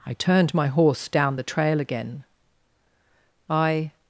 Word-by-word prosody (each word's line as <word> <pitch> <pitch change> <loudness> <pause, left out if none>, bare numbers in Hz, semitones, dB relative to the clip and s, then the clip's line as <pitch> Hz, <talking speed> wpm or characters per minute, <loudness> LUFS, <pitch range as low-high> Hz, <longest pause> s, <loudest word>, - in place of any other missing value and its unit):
I - - -8
turned 185 +4 +2
my 155 -4 +1
horse 145 0 +2
down 140 -4 0
the 130 - -7
trail 155 +1 -1
again. 125 +1 -8 1.2
I 155 0 0
150 Hz, 130 wpm, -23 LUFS, 135-160 Hz, 1.2 s, turned